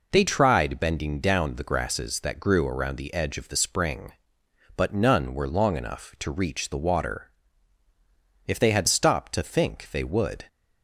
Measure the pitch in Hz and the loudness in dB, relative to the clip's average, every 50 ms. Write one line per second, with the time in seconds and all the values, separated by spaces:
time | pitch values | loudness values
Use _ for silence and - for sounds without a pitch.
0 | _ _ - - 208 - - - 139 131 120 92 78 67 67 69 85 82 82 73 | _ _ 4 4 4 4 4 4 6 6 6 6 4 2 0 -2 0 0 0 0
1 | 76 76 73 71 73 95 95 92 80 71 60 64 69 - 71 64 62 60 - - | -2 -4 -4 0 0 2 2 2 0 -2 -4 -8 -4 -2 -2 -2 -2 -4 -4 -6
2 | 57 55 - - - 71 57 - - 101 98 87 71 65 64 65 65 67 69 65 | -6 -6 -8 -6 -6 -6 -8 -4 2 4 4 4 4 2 -2 -4 -4 -4 -4 -6
3 | 67 - - 87 78 73 - - - - 71 - - - _ 92 87 80 71 101 | -8 -6 -4 -4 -4 -2 -4 -8 -12 -6 -4 -4 -4 -2 _ -2 -2 -2 -4 -6
4 | 98 - - _ _ _ _ _ _ _ _ _ _ _ - - 92 - - 101 | -12 -16 -20 _ _ _ _ _ _ _ _ _ _ _ -2 -2 -2 0 2 2
5 | 107 131 127 87 67 64 64 71 71 67 73 95 110 107 85 67 60 52 - - | 4 4 4 4 2 -2 -4 -4 -4 -2 0 0 0 0 0 -2 -4 -6 -10 -10
6 | - - - _ - 80 69 92 98 78 65 - - - 78 71 76 87 90 82 | -14 -20 -14 _ -6 -6 -2 -2 -2 -2 -2 -6 -8 -6 -6 -2 0 0 0 0
7 | - 57 50 - - _ _ _ _ _ _ _ _ _ _ _ _ _ _ _ | 0 -4 -8 -8 -12 _ _ _ _ _ _ _ _ _ _ _ _ _ _ _
8 | _ _ _ _ _ _ _ _ _ - - - 123 113 104 104 90 - - - | _ _ _ _ _ _ _ _ _ -6 0 2 4 4 4 4 2 2 0 4
9 | - 160 123 76 - - - - - - - 165 170 - - - - - - 73 | 4 4 4 2 -2 -4 -4 -4 -4 -2 0 0 0 0 -2 -10 -14 -6 -4 -4
10 | 65 65 85 113 107 - - - - _ _ _ _ _ _ _ | -4 -2 -2 -2 -2 -2 -4 -10 -16 _ _ _ _ _ _ _